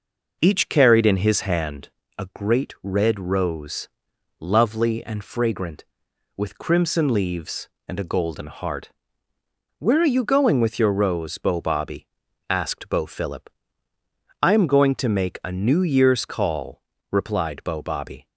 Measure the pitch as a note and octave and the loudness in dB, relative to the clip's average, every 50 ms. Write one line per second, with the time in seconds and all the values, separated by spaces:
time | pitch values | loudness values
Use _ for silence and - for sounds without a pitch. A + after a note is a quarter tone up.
0 | _ _ _ _ _ _ _ _ - F#3 G3+ - - _ - D3+ C3+ A#2+ A2+ A2+ | _ _ _ _ _ _ _ _ 2 2 2 2 -4 _ 4 6 8 8 8 8
1 | G#2+ G#2+ G2 F#2 F#2+ G#2+ G#2 - - G2+ F2+ E2+ D#2+ D2+ D2 C#2 - _ _ _ | 6 4 4 4 2 2 2 2 0 -2 -2 0 -2 -4 -6 -10 -14 _ _ _
2 | _ _ _ - G2 F#2 _ - G2+ G#2 A#2 C3 C#3 - - _ - G2 F#2 G2+ | _ _ _ -10 -10 -10 _ -6 -2 0 0 0 0 -6 -12 _ -8 -4 -2 0
3 | G#2 A2+ A2 G2 F#2 F2+ F#2+ F#2+ F#2 F2 E2 D#2 D2 D2+ - - - _ _ _ | 2 0 0 -2 -2 -2 0 0 0 0 -2 -6 -10 -10 -12 -12 -12 _ _ _
4 | _ _ _ _ _ _ _ _ D#2+ F2 G2+ A2+ A#2 G#2+ G#2+ A2 A#2 A#2+ A2 A2 | _ _ _ _ _ _ _ _ -4 0 2 2 2 2 0 -2 0 0 0 -4
5 | - - A2 G#2 - - - A#2+ A#2+ A2+ G#2 - F#2 E2+ D#2 - - _ _ _ | -6 -8 -8 -8 -8 -8 -4 -2 -2 -2 -2 -4 -6 -8 -8 -12 -18 _ _ _
6 | _ _ _ _ _ _ _ - G#2 G2+ - _ - - E3 F3 F3 E3+ - E3+ | _ _ _ _ _ _ _ -6 -6 -6 -6 _ -2 0 2 2 2 0 0 0
7 | D#3 C#3+ A#2+ G#2 F#2+ F2+ F2 E2+ E2 - - - - _ _ _ _ - F2+ F2+ | 0 2 2 0 0 0 -4 -6 -8 -8 -12 -12 -12 _ _ _ _ -8 -6 -6
8 | F#2+ E2+ - F#2 E2+ E2 D2+ - D2 D2+ - - - E2 D2+ C#2+ - - _ _ | -4 -2 -2 -2 -2 -2 -4 -8 -12 -12 -10 -8 -6 -4 -4 -6 -8 -14 _ _
9 | _ _ _ _ _ _ _ _ _ _ _ _ _ _ _ _ C#3 F#3+ C#4+ D#4+ | _ _ _ _ _ _ _ _ _ _ _ _ _ _ _ _ 0 0 2 4
10 | E4+ D4+ A#3+ C4 A#3 - - - C#4+ A#3 D3+ B2 A#2 A2 - - A2+ G#2 G2 G2 | 2 2 2 0 0 2 2 2 4 4 4 2 2 0 2 2 0 2 2 2
11 | G#2 F#2+ F2+ E2+ D#2+ D#2 - - - G2 F2+ E2+ E2 E2+ D#2+ D2+ D2+ C#2+ D2+ D2 | 0 0 0 -2 -4 -8 -10 -4 -2 -2 -2 0 -2 -2 -2 -2 -2 -4 -8 -12
12 | _ _ _ _ _ _ _ _ _ - F#2+ F#2 E2+ - - _ - _ G2 F2 | _ _ _ _ _ _ _ _ _ -2 -2 -2 -2 -4 -8 _ -6 _ -2 -2
13 | D#2 D2+ - - F2 D2 C#2+ C2 _ - _ _ _ _ _ _ _ _ _ _ | -2 -4 -6 -6 -6 -4 -6 -8 _ -18 _ _ _ _ _ _ _ _ _ _
14 | _ _ _ _ _ _ _ _ - D#3+ G3+ A3 F#3+ C3+ C#3 C#3 C#3+ C#3 C3 - | _ _ _ _ _ _ _ _ 0 2 4 4 4 4 4 4 4 4 2 0
15 | - A#2 G#2 G2 F#2 F#2 _ - - F2+ F2+ F#2 G2+ A2+ C#3+ F3+ F#3 E3+ C3+ C3 | 0 0 0 0 0 -2 _ -8 -8 -6 -4 -2 0 2 2 2 2 2 4 4
16 | C3 C3 B2+ A#2+ - - - - G#2 F2 D#2+ D2 C2 C2+ C2 _ _ _ _ _ | 4 4 4 2 -4 -8 -4 -2 -2 -2 -2 -4 -6 -8 -14 _ _ _ _ _
17 | _ _ - G2+ - - G#2+ F#2+ E2+ D#2+ D2+ - _ - E2 D#2 C#2+ E2 D#2 D2 | _ _ -2 -2 0 0 -2 -2 -2 -2 -6 -6 _ -6 -6 -4 -4 -4 -4 -4
18 | C#2+ - C#2 B1+ _ _ _ | -6 -8 -12 -16 _ _ _